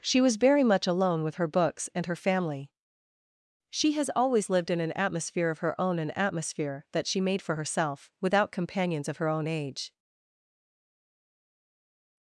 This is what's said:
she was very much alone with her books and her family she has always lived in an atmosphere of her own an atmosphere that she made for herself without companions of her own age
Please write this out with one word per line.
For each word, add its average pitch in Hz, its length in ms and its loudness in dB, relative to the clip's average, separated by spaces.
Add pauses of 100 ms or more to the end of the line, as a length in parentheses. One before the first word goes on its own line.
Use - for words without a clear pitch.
she - 180 2
was 254 160 6
very 269 280 6
much 208 240 4
alone 180 340 2
with 156 140 -4
her 170 120 0
books 165 460 0
and 170 140 -4
her 175 80 -4
family 165 560 -2 (960)
she - 240 0
has 294 220 -2
always 247 340 2
lived 180 200 2
in 170 120 0
an 160 120 -2
atmosphere 170 560 -2
of 160 100 -4
her 165 200 -2
own 180 200 0
an 151 120 -4
atmosphere 160 800 -4
that 165 160 -2
she 196 140 0
made 190 200 0
for 165 140 -4
herself 151 680 -4
without 190 320 2
companions 175 560 -2
of 151 100 -6
her 160 100 0
own 156 180 0
age 151 480 -6 (2250)